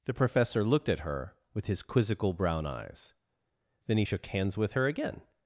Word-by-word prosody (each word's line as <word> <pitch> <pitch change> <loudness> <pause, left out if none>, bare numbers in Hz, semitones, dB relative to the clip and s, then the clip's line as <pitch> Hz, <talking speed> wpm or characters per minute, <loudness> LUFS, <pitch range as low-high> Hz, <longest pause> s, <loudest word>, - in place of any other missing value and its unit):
The 130 - -2
Professor 120 -3 +3
looked 150 +7 +3
at - - +1
her 70 -4 -6 0.2
with - - -5
his - - -2
quizzical 110 -5 +2
brown 85 -3 0
eyes; 70 -4 -9 0.7
then 110 - +3
he 105 - +4
shook 100 -1 -1
hands 95 0 -1
with 110 -1 0
her 130 0 +3
again. 145 - -3
105 Hz, 185 wpm, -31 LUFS, 90-125 Hz, 0.7 s, he